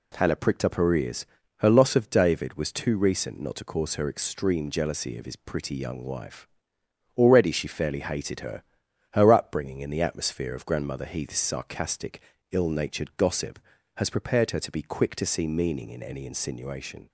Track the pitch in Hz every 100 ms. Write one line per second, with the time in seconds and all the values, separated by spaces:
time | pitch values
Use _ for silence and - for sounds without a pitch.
0 | _ - 87 78 - - 92 - 87 85
1 | 62 - - _ _ _ 107 117 131 131
2 | 107 110 87 80 65 - 78 - - 104
3 | 98 92 65 52 67 - - 80 78 -
4 | 73 - - - 98 85 73 82 76 73
5 | 65 58 60 - - 82 - 69 64 64
6 | 64 64 50 - - _ _ _ _ _
7 | _ - 120 127 87 - - - 78 69
8 | 78 76 - 71 60 55 _ _ _ _
9 | _ - 104 113 - 78 69 67 71 76
10 | 82 - - - 65 64 - 78 71 65
11 | 64 85 69 - - 67 - - 82 -
12 | - - _ _ _ 92 85 76 73 -
13 | 73 - 92 - - - _ _ _ -
14 | 104 104 - 123 113 78 - 80 - -
15 | 113 - 95 - 80 80 87 69 57 60
16 | 60 69 65 62 - 62 65 67 - -
17 | -